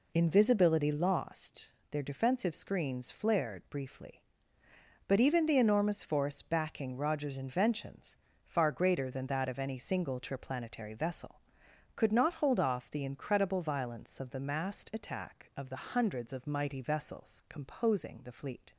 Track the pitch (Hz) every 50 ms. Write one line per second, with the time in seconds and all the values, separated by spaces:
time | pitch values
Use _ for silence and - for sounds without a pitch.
0 | _ _ _ 165 170 165 151 196 214 220 240 196 185 165 160 160 147 151 147 147
1 | 165 185 185 143 - - - - - - _ - - - _ _ _ _ - 147
2 | 135 143 135 - - 240 262 - - 180 - - - - 196 185 156 135 127 127
3 | 127 - - - - 220 220 175 131 113 101 87 - _ - 143 139 131 - -
4 | - - - _ _ _ _ _ _ _ _ _ _ - - - - - _ _
5 | _ - 196 196 247 285 311 339 320 311 294 262 233 214 208 202 208 208 202 -
6 | - - 160 147 139 143 - - - _ 165 160 156 156 _ - 143 127 127 127
7 | 143 151 156 143 147 143 135 131 131 131 - 175 202 233 220 - - - - -
8 | - - - _ _ _ _ _ _ _ - 175 160 151 131 - 180 185 185 147
9 | 135 131 123 135 131 127 139 135 131 127 127 135 135 135 131 123 - - 190 185
10 | 175 143 131 123 - - 139 123 - - 135 123 120 113 - - 110 107 110 113
11 | 151 170 165 - - - - _ _ _ _ _ - - - - _ _ _ -
12 | 226 208 208 233 262 339 - - - 277 247 190 156 131 123 123 - - - 151
13 | 139 135 139 - - - 208 202 196 175 190 185 165 160 143 139 127 120 120 113
14 | - - - - 135 127 - 131 139 139 143 156 170 196 202 - - - - 220
15 | - - 135 107 - - - _ - _ _ - 135 131 135 123 - - - 247
16 | 233 202 139 127 117 - 139 127 - 147 147 143 147 139 139 131 123 - 151 156
17 | - - - - - - - - _ _ - 147 135 - - - - 226 214 185
18 | - - - - 120 127 - - - 139 120 - _ - _